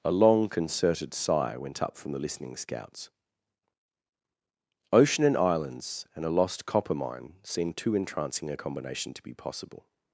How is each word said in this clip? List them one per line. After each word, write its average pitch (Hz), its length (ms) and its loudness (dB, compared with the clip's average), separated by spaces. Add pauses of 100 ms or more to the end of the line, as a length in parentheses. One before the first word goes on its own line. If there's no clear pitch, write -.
A 82 80 0
long, 110 380 6
concerted 82 640 0
sigh 69 420 0
went 67 240 -10
up - 160 -2
from - 160 -8
the 69 60 -4
listening 67 400 -8
scouts. - 540 -12 (1800)
Ocean 143 320 8
and 143 140 4
islands 80 800 0
and 80 100 -6
a 82 40 0
lost 90 360 2
copper 101 300 0
mine 64 480 -8
seemed 85 340 -4
too 113 160 0
entrancing 78 560 -2
a 73 80 -6
combination 67 560 -8
to - 100 -16
be - 120 -14
possible. - 520 -12 (280)